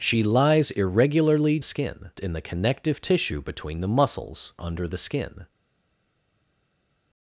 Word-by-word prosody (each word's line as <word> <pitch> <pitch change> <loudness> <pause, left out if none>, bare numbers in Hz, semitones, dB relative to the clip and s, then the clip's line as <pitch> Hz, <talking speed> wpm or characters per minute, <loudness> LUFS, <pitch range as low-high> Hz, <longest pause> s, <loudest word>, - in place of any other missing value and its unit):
She 115 -2 +3
lies 140 +7 +4
irregularly 150 - +3
skin 115 -9 -4
in 95 -3 -6
the 80 - -6
connective 135 - -2
tissue 175 - 0
between 75 +3 -9
the 90 - -4
muscles 135 +7 0
under 85 +1 -6
the - - -7
skin. - - -4
115 Hz, 115 wpm, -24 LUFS, 90-150 Hz, -, lies